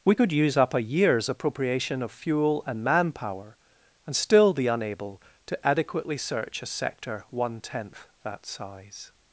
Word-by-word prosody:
We 200 +2 +6
could 235 -3 +3
use 150 -1 +2
up 130 -1 +5
a 125 - +2
year's 120 - +3
appropriation 130 -2 -2
of 115 -3 -5
fuel 150 +1 0
and 115 -5 -6
manpower 115 - -1 0.5
and 145 - -6
still 210 - +7
be 130 -6 -1
unable 105 -4 -4 0.3
to - - -6
adequately 155 +1 0
search - - -5
a - - -9
sector - - -6
one 120 -2 -4
tenth - - -10 0.2
that - - -10
size. 100 +1 -12
130 Hz, 155 wpm, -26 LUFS, 110-150 Hz, 0.5 s, still